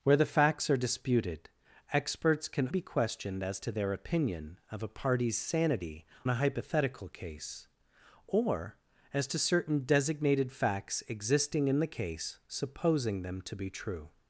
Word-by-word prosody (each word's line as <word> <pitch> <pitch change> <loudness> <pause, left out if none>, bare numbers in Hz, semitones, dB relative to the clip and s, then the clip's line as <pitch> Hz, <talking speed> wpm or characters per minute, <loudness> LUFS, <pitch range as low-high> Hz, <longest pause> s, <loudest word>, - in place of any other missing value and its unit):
Where 140 +1 +7
the 155 - +6
facts 150 0 +4
are 140 - +6
disputed, 120 - 0 0.4
experts 155 +2 +2
can 135 -4 -1
be 185 +8 -1
questioned 100 - -2
as 95 +1 -4
to 115 - -5
their 100 -2 -1
opinion 95 - -2
of 110 0 -8
a 110 - -4
party's 125 -3 +1
sanity 110 - -1 0.2
a 125 - +3
hypothetical 135 - 0
case, 80 -4 -10 0.6
or - - 0 0.4
as 140 -2 +1
to 165 - -1
certain 155 -4 +3
designated 140 -1 +3
facts 100 -7 -1
existing 140 +6 +2
in 135 +2 +3
the 160 - +3
case 85 - -5
supposing 140 - 0
them 90 +1 -6
to 100 +4 -8
be 95 -1 -6
true. 85 -6 -8
125 Hz, 145 wpm, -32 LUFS, 100-145 Hz, 0.6 s, Where